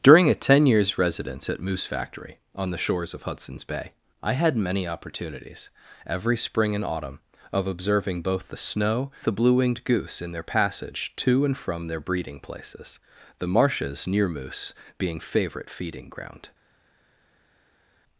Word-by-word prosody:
During 155 +3 +11
a - - +3
ten 140 +2 +7
years' 105 -6 +5
residence 90 -2 0
at - - -3
Moose 95 +1 -2
Factory, - - -7 0.2
on 95 -1 -3
the 85 - -4
shores 85 0 0
of - - -11
Hudson's - - -5
Bay, - - -7 0.3
I - - +1
had 155 0 +2
many 95 -2 0
opportunities, 85 -1 -8 0.4
every 110 +7 0
spring 110 -1 +2
and 105 +1 -1
autumn, 75 -7 -5 0.3
of 95 0 0
observing 95 -1 0
both 95 +1 -2
the - - -10
snow 110 +6 +2
the - - +1
blue 120 +4 +4
winged 125 -1 +2
goose 120 -7 +1
in 85 0 -7
their 85 -1 -6
passage - - 0
to 130 +3 +4
and 135 -2 +1
from 85 -8 -5
their 80 -1 -5
breeding 90 -3 -4
places, - - -9 0.4
the 90 - -4
marshes 90 - +2
near 100 +2 +2
Moose 70 -6 -4 0.3
being 85 -3 -3
favourite 80 - -2
feeding 85 -2 -9
ground. - - -13
95 Hz, 160 wpm, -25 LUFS, 85-120 Hz, 0.4 s, During